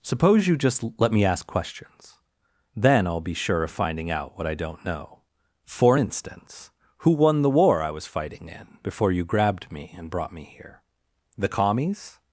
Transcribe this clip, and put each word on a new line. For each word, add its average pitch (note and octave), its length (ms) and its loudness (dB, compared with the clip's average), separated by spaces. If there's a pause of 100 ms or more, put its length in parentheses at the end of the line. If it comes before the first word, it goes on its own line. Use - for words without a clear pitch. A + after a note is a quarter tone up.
Suppose F#3 460 4
you E3+ 100 4
just C3+ 260 0 (140)
let A2 140 4
me G#2 120 4
ask F#2 220 0
questions; - 720 -8 (560)
then A2+ 300 4
I'll E2+ 160 -2
be E2+ 120 -6
sure E2 300 -2
of D#2+ 80 -6
finding E2 380 -4
out D2+ 280 -6
what E2 100 -6
I D#2 80 -4
don't D#2+ 280 -8
know. - 360 -8 (460)
For B2 320 4
instance, - 760 -6 (280)
who E3 120 2
won D3+ 300 4
the C#3+ 80 2
war C#3 320 4
I D#2 100 -4
was D#2 160 -12
fighting D#2 420 -8
in, - 340 -20
before G#2 280 0
you F2+ 140 0
grabbed G#2 460 0
me D2 260 -14
and E2 140 -12
brought E2+ 220 -6
me D2+ 120 -14
here? - 380 -20 (540)
The G2 120 -2
Commies?" A#2 680 -2 (140)